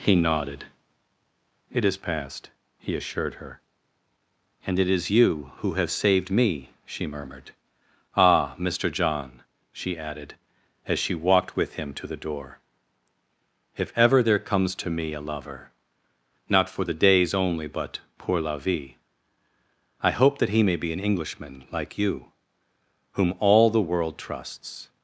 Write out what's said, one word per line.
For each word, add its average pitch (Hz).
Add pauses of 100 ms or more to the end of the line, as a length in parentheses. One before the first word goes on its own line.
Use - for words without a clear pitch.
He 101
nodded. 78 (1040)
"It 113
is 98
past," 76 (300)
he -
assured 76
her. 69 (1040)
"And 92
it 92
is 92
you 90
who 95
have 85
saved 95
me," 98 (140)
she -
murmured. 69 (680)
"Ah, 87
Mister 90
John," 76 (280)
she -
added, 76 (540)
as 85
she -
walked 90
with 85
him 71
to -
the 78
door, 71 (1160)
"if 92
ever 120
there 107
comes 95
to -
me 82
a 73
lover, 71 (760)
not 95
for -
the 85
days 92
only 87
but 73 (160)
pour 90
la 78
vie, 73 (1040)
I 92
hope 139
that 113
he 107
may 92
be 80
an 90
Englishman 78
like 80
you, 92 (800)
whom 92
all 107
the 110
world 82
trusts." - (160)